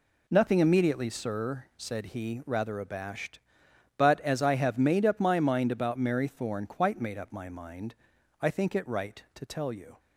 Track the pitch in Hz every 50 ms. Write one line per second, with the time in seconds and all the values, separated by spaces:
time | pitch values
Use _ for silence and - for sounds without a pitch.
0 | _ _ _ _ _ _ 170 190 226 - 208 180 160 160 175 190 180 160 131 127
1 | 127 113 - - - 123 104 107 110 123 139 131 - _ _ - - - 120 110
2 | 101 95 - 123 110 113 113 123 147 147 123 110 107 110 104 101 101 92 101 95
3 | 95 101 101 - - - - - _ _ _ _ _ _ _ _ _ _ _ -
4 | 143 143 151 147 - 147 135 120 143 143 139 127 143 127 110 127 131 143 170 196
5 | 208 214 208 - 196 185 180 175 156 139 127 127 127 120 123 113 123 120 120 131
6 | 127 120 120 123 135 139 - - 131 110 104 101 104 - - - 180 196 220 -
7 | 120 107 101 101 90 _ - 101 92 90 87 90 87 82 85 90 104 113 - _
8 | _ _ _ _ _ _ _ _ - 156 - - 196 185 - 196 185 127 117 101
9 | 98 104 - - - _ _ - 139 _ - 156 151 131 117 98 82 78 - _
10 | _ _ _